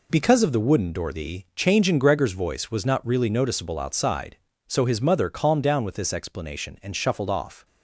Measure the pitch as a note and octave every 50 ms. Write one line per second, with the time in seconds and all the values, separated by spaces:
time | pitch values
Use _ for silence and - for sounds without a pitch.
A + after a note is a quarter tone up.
0 | _ _ D#3 D#3 - - B3+ B3 A3 D#3+ A#2+ A2+ G#2+ C3 D#3 D3+ - F2 E2 F#2
1 | E2+ D2+ D2+ D#2+ D2+ D2+ E2+ F#2+ - _ _ - - F3+ G3 A3 G3 F#3 F3 C#3
2 | B2+ C#3+ D3 D3 C#3+ A2 F#2 F#2 F#2 E2 C#2 - - - A2+ G#2+ F2+ C3 C3+ -
3 | - A2+ B2 B2+ B2 G#2+ G#2 A#2+ C3+ B2 - - F2 E2+ E2 D#2 C2+ C#2 - -
4 | - B2+ F2+ C#2 - - - _ _ _ _ _ _ _ - C#3+ B2+ B2 A#2+ G#2
5 | A#2+ D#3 F#3 D3 G2 E2+ - - - D3+ D#3 D3+ B2+ C#3+ D3 C#3 A2+ F#2+ - -
6 | F#2+ - - E2+ - - _ - E2 D2+ D2 D2 - D#2+ D#2 - - G2+ F#2+ -
7 | - C3 A#2+ - G#2 G2 G2 E2 - - - - _ _ _ _